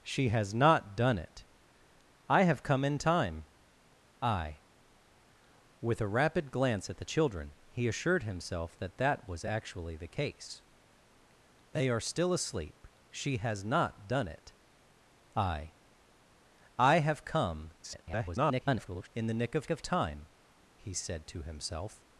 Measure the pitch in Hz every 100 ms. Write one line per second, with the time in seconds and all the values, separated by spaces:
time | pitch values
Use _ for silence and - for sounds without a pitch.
0 | - - 127 117 101 110 147 160 104 104
1 | 123 104 78 - - - - - - -
2 | - - - 151 180 135 - 135 139 147
3 | 160 170 104 80 - _ _ _ - -
4 | _ _ 123 98 78 73 - - _ -
5 | _ _ _ _ - - - _ 117 113
6 | 107 110 156 180 143 127 131 104 - 98
7 | - - 151 90 73 - - - 120 -
8 | 165 180 110 90 - 87 82 - 95 -
9 | 131 143 - 85 101 107 - 95 82 80
10 | 82 - 139 - - - - - - -
11 | _ - _ - _ _ - 127 131 117
12 | - - 180 175 - 98 78 - - -
13 | - - 147 123 117 104 101 151 127 -
14 | 101 131 95 - - - _ _ - -
15 | _ - - 113 95 78 78 - - -
16 | _ _ _ - - - - - 127 165
17 | 147 151 - 160 107 78 82 - - -
18 | - 101 87 90 151 127 - 117 - 90
19 | - 117 113 113 120 156 - 160 - 180
20 | 98 73 78 - - _ - - - 90
21 | - 82 - 85 76 76 - 80 101 -
22 | -